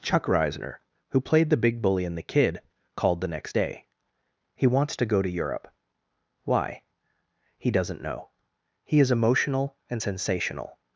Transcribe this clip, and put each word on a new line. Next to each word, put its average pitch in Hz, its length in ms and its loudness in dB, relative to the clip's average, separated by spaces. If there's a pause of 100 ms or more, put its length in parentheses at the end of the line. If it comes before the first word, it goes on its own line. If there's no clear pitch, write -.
Chuck - 240 0
Reisner, 76 500 0 (360)
who 131 100 2
played 160 280 2
the 156 80 4
big 117 240 0
bully 95 240 2
in 87 100 -4
"The 82 80 -6
Kid," 104 360 0 (360)
called 90 260 0
the 90 60 -2
next 80 280 -8
day. 95 320 -2 (720)
He 131 120 2
wants 135 300 0
to 123 80 0
go 107 160 2
to 95 80 -2
Europe. 76 380 -4 (760)
Why? 117 380 -2 (760)
He 123 140 0
doesn't 92 300 0
know. 71 280 -8 (560)
He 151 140 2
is 131 120 6
emotional 131 640 0 (140)
and 120 140 -6
sensational. 90 760 -6 (160)